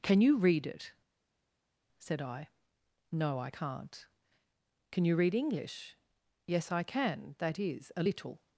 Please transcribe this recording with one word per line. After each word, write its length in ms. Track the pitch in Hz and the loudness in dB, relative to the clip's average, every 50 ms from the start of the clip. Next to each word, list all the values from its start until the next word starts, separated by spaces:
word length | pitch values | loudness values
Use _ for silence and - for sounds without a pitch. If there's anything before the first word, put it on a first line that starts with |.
"Can 180 | - - 196 196 | 4 6 6 8
you 160 | 226 269 294 | 8 8 6
read 300 | 240 180 180 170 151 135 | 6 6 4 4 4 0
it?" 260 | 147 - - - - - _ _ _ _ _ _ _ _ _ _ _ _ _ _ _ _ _ _ _ _ _ | -6 -10 -10 -16 -18 -18 _ _ _ _ _ _ _ _ _ _ _ _ _ _ _ _ _ _ _ _ _
said 220 | - - 165 143 | -6 -6 -4 -4
I. 280 | 143 127 120 131 151 - _ _ _ _ _ _ _ _ _ _ _ _ | -4 -8 -8 -10 -12 -16 _ _ _ _ _ _ _ _ _ _ _ _
"No, 260 | - 160 160 147 139 | -4 -2 0 0 -2
I 120 | 127 123 | -2 -6
can't." 580 | 127 - - 156 143 131 135 - 151 - - - _ _ _ _ _ _ _ _ _ _ _ _ _ _ _ _ _ | -8 -8 -8 -8 -6 -6 -8 -12 -14 -16 -20 -20 _ _ _ _ _ _ _ _ _ _ _ _ _ _ _ _ _
"Can 120 | - 185 175 | 0 2 4
you 120 | 170 170 | 4 4
read 180 | 165 175 180 175 | 4 4 2 2
English?" 640 | 233 285 311 226 147 120 - - - - - - _ _ _ _ _ _ _ _ _ _ | 2 0 0 -2 -2 -4 -8 -12 -14 -16 -18 -20 _ _ _ _ _ _ _ _ _ _
"Yes, 240 | - 175 175 160 - | -2 -2 -2 -2 -2
I 120 | 180 170 175 | -4 -4 -4
can; 520 | - - 262 277 208 143 - 139 - 143 - | -2 -2 -2 0 0 -2 -4 -10 -16 -8 -4
that 200 | 170 160 156 - | -4 -4 -2 -2
is, 320 | 208 180 131 127 139 - - | -4 -4 -4 -6 -10 -10 -4
a 80 | 165 | 0
little." 420 | 165 - - - - 131 - - _ _ _ | 0 0 0 -2 -8 -12 -12 -12 _ _ _